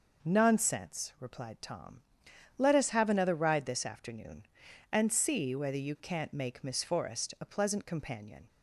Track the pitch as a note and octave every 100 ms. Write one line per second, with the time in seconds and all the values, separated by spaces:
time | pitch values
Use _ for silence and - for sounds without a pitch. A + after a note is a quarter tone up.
0 | _ _ D#3 G3+ A3+ A3 - A2 F#2 -
1 | - - B2 - A#2 G#2+ - G#2+ B1+ -
2 | _ _ - - - - C#4 C#4+ - A3+
3 | A3 G3+ F#3 D#3+ D#3+ D#3 C3 B2 A#2 G#2
4 | - A2+ D#2 D2+ - _ - - _ G#3+
5 | A3 - - C4+ C3 C3 C#3 C#3 C#3 D3+
6 | - F3 C#3+ C#3+ B2+ - C3+ B2+ - E3+
7 | - A#2 - - - - G3+ G3 - D#3+
8 | - A2 G#2 C#2 - _